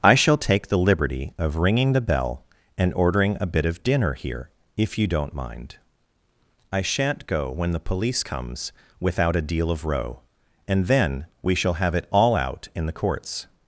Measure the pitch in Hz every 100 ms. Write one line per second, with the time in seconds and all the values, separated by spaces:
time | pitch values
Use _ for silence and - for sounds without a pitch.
0 | 98 131 - 151 - 101 - 95 92 85
1 | 69 65 67 - 80 76 90 113 131 131
2 | 110 71 62 62 _ _ _ - 90 -
3 | 87 98 98 104 90 85 80 85 123 139
4 | 92 65 67 62 64 _ _ - 107 -
5 | 104 82 71 73 60 58 60 - _ _
6 | _ _ _ _ _ _ _ 98 92 -
7 | 139 147 - 82 67 73 87 85 - 92
8 | 117 127 - 67 62 62 - _ _ _
9 | 90 90 85 85 76 82 82 80 78 69
10 | 60 - _ _ _ _ - 95 92 135
11 | 85 67 78 _ 92 90 92 82 90 85
12 | - 101 117 101 65 - - - 80 -
13 | 101 71 - - - _